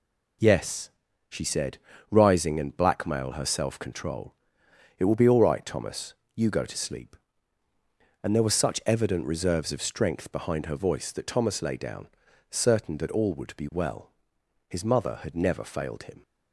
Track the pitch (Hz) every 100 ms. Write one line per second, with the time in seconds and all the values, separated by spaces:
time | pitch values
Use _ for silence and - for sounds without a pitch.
0 | _ _ _ _ 110 95 - - - _
1 | _ _ _ - 78 80 69 - _ -
2 | _ 107 104 90 80 78 71 - 87 -
3 | - 69 65 67 67 - 71 - 64 -
4 | 80 62 50 _ _ _ _ _ - _
5 | 95 113 120 123 95 62 - 71 55 -
6 | - _ _ - 113 85 65 - - 64
7 | 58 - _ _ _ _ _ _ _ _
8 | _ _ 98 110 110 - - - - 113
9 | 107 90 67 82 90 82 73 71 - -
10 | 101 - - 78 - 80 73 71 92 69
11 | - - - 127 110 - 78 65 62 50
12 | 50 _ _ _ _ - 123 110 - 76
13 | 78 107 107 71 64 - 73 87 80 50
14 | - _ _ _ _ _ _ 90 107 123
15 | 85 57 78 82 90 82 - - 69 55
16 | - - _ _ _